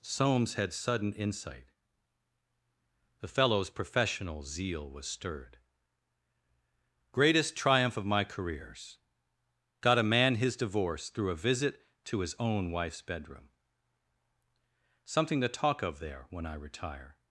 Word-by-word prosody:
Soames 125 0 +2
had 100 -5 -2
sudden 110 -4 -1
insight. 105 - -6 1.5
The - - -10
fellow's 110 -9 +3
professional 80 -5 -1
zeal 75 +1 -6
was 70 0 -11
stirred: 65 -4 -8 1.5
"Greatest 160 +4 +5
triumph 130 -6 +4
of 105 - -4
my 105 0 +3
careers; 90 -6 -9 0.8
got 120 0 +7
a - - +5
man 120 +4 +6
his 125 +1 +1
divorce 100 -9 -2
through 105 -4 -3
a 90 - -2
visit 130 - 0 0.2
to 115 - -3
his 85 - -4
own 105 -7 -1
wife's 85 -1 -4
bedroom! - - -10 1.6
Something 155 -2 +1
to 125 - +3
talk 145 +2 0
of 85 -6 -4
there, 70 -5 -11
when 85 -2 -8
I 80 - -8
retire!" 75 0 -12
105 Hz, 125 wpm, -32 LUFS, 85-125 Hz, 1.6 s, got